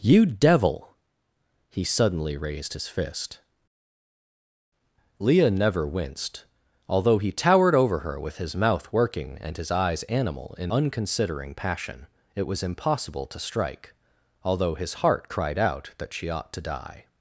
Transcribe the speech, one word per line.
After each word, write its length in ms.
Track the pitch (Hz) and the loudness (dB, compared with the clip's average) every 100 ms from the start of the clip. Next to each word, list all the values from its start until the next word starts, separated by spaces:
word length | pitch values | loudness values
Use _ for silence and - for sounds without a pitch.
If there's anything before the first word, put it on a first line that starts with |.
"You 220 | 104 190 | 8 8
devil!" 680 | 208 104 147 170 90 - - _ _ _ _ _ _ _ _ | 6 4 6 6 4 0 -12 _ _ _ _ _ _ _ _
He 140 | - | -4
suddenly 520 | 90 - 110 87 76 | 0 2 2 2 -4
raised 380 | 71 76 73 - | -4 -6 -6 -8
his 140 | - - | -8 -6
fist. 520 | - 80 - - - _ _ _ _ _ _ _ _ _ _ _ _ _ _ _ _ _ _ | -4 -4 -6 -10 -14 _ _ _ _ _ _ _ _ _ _ _ _ _ _ _ _ _ _
Leah 320 | 104 180 143 | 4 6 6
never 340 | 95 104 90 | 4 2 2
winced, 600 | 73 87 73 67 - - _ _ _ _ - | -2 -2 -4 -6 -8 -10 _ _ _ _ -2
although 300 | 95 104 107 | 2 4 4
he 120 | 101 | 2
towered 440 | - 170 185 185 | 0 4 6 6
over 240 | 147 127 82 | 4 4 0
her 200 | 76 69 | -4 -6
with 200 | 73 - | -8 -6
his 160 | 82 | -6
mouth 360 | 87 110 90 - | 0 2 2 0
working 460 | 107 120 - 67 - | 0 0 -2 -10 -10
and 140 | 80 | -10
his 140 | 80 85 | -8 -4
eyes 320 | 90 92 82 | 0 0 -2
animal 520 | - 123 113 67 64 - | -4 -2 -2 -4 -12 -8
in 140 | 87 | -2
unconsidering 840 | 117 151 - 104 - 101 73 69 | 0 0 -2 -4 -2 -2 -2 -8
passion. 520 | - 95 87 - - 69 _ _ | -6 -6 -4 -8 -14 -18 _ _
It 140 | - 92 | -6 -4
was 160 | 95 | -4
impossible 640 | 90 90 156 151 - 71 67 | -4 -2 -2 -2 -2 -8 -10
to 140 | - | -10
strike, 540 | - 120 78 - - _ _ _ _ _ | -6 -2 -4 -6 -20 _ _ _ _ _
although 320 | 92 92 90 | -2 0 0
his 200 | 80 87 | 0 -6
heart 340 | - 165 - - | 0 0 0 -4
cried 320 | - 76 78 | -4 -2 0
out 320 | 107 69 - - | 0 -2 -12 -14
that 160 | 73 | -12
she 160 | - 82 | -8 -6
ought 220 | 80 - | -6 -8
to 100 | - | -10
die. 440 | 78 69 - - _ _ | -8 -8 -10 -20 _ _